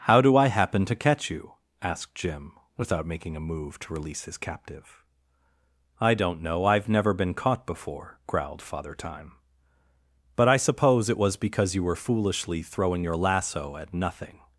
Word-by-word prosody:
"How 115 +1 +9
do 135 +1 +7
I 135 0 +8
happen 105 -4 +2
to 120 +6 -4
catch 145 0 +3
you?" - - -10 0.3
asked - - -6
Jim, 75 -5 -7 0.2
without 80 -2 -2
making 80 -1 -8
a 80 +1 -8
move 75 -3 -7
to - - -10
release 75 -1 -7
his - - -10
captive. - - -12 1.0
"I 115 0 +5
don't 90 -6 -1
know. 85 +3 -2
I've 105 +1 +4
never 105 -1 +4
been 90 -1 -2
caught - - -1
before," 65 - -10
growled - - -4
Father - - -10
Time. - - -12 1.0
"But 120 +1 +6
I 130 - +8
suppose 130 -3 +4
it 120 -2 0
was 100 -1 +2
because 100 -2 0
you 95 - 0
were 85 -2 -3
foolishly 100 -7 -1
throwing 90 +1 -2
your 85 -1 -2
lasso 95 -5 -1
at 80 +5 -13
nothing." 90 0 -6
95 Hz, 175 wpm, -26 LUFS, 80-110 Hz, 1.0 s, How